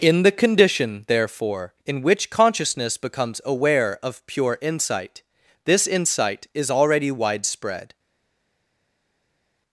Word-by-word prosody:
In 165 +2 +5
the 200 - +8
condition, 195 - +3
therefore, 110 -5 -2
in 140 -2 -5
which 200 +9 +2
consciousness 155 - +2
becomes 125 -4 -6
aware 140 -5 +1
of 130 -1 -9
pure 125 -4 -2
insight, 155 +1 -4 0.4
this 185 +5 +5
insight 180 -3 -1
is 145 -2 -2
already 145 -1 +2
widespread. 105 -5 -4
140 Hz, 105 wpm, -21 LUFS, 115-170 Hz, 0.4 s, the